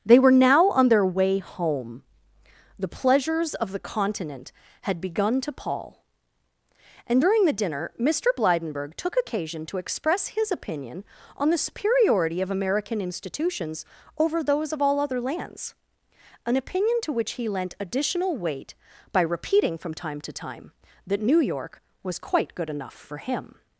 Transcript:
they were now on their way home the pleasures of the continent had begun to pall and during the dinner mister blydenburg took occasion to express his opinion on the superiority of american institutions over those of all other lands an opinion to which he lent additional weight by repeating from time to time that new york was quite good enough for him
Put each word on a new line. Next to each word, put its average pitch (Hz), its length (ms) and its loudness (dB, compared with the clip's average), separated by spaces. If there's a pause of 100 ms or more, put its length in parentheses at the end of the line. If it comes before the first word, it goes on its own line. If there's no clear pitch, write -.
they 233 140 10
were 262 120 8
now 262 380 6
on 254 200 4
their 214 160 6
way 190 320 2
home 143 680 -4 (760)
the 185 100 -4
pleasures 302 640 2
of - 180 -4
the 190 100 -6
continent 196 680 -4 (320)
had 180 160 -4
begun 202 440 0
to - 100 -8
pall - 500 -8 (1040)
and 247 140 4
during 392 280 4
the 247 120 2
dinner 160 400 -2
mister 311 380 2
blydenburg 165 600 0
took - 180 -4
occasion 165 480 -2
to 180 140 -6
express - 500 -2
his 440 240 -2
opinion 143 540 -6 (320)
on 294 100 2
the 330 80 2
superiority 226 840 2
of 185 80 -2
american 196 500 -2
institutions 180 880 -4 (320)
over 320 260 0
those 294 300 0
of 269 80 -4
all 285 180 2
other 285 200 -2
lands - 540 -8 (680)
an 254 140 0
opinion 427 420 0
to 311 120 -6
which 226 200 -2
he 233 160 -4
lent 185 320 -4
additional 294 560 -2
weight 160 380 -6 (400)
by 185 80 4
repeating 170 560 0
from 160 160 -6
time 147 260 -6
to 160 120 -12
time 135 400 -12 (340)
that 202 160 -2
new 277 180 4
york 147 420 -4 (200)
was 185 160 -6
quite - 360 -2
good 165 140 -4
enough 147 240 -6
for - 240 -14
him 156 440 -6 (200)